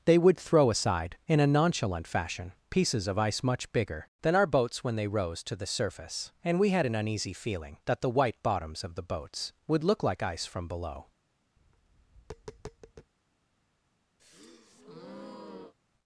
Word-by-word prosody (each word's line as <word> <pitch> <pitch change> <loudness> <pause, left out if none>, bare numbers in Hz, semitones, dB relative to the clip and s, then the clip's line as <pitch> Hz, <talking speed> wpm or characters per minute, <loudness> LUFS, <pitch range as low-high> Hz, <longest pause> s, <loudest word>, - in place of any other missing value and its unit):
They 165 0 +8
would 180 -1 +7
throw 150 -5 +5
aside 90 -4 0
in 155 -2 +5
a 145 - +6
nonchalant 145 - +2
fashion 90 +1 -4 0.2
pieces 135 - +1
of 100 0 -2
ice 110 +2 0
much 125 0 -1
bigger 90 -9 -2
than 160 +3 +3
our 200 +1 +6
boats 135 -6 +1
when 125 -3 -2
they 105 -1 -2
rose 95 -6 -3
to - - -6
the - - -9
surface, - - -4
and 170 +1 +1
we 205 +1 +5
had 185 -7 +3
an 115 -3 -1
uneasy 105 -3 -3
feeling 80 -6 -7
that 125 - -1
the 135 - 0
white 130 -3 +1
bottoms 80 -1 -2
of 85 - -11
the 95 - -8
boats - - -7
would 155 0 +1
look 210 +4 +2
like - - -1
ice 90 -7 -3
from 90 -2 -9
below. 85 -1 -9
110 Hz, 155 wpm, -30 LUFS, -, 0.2 s, They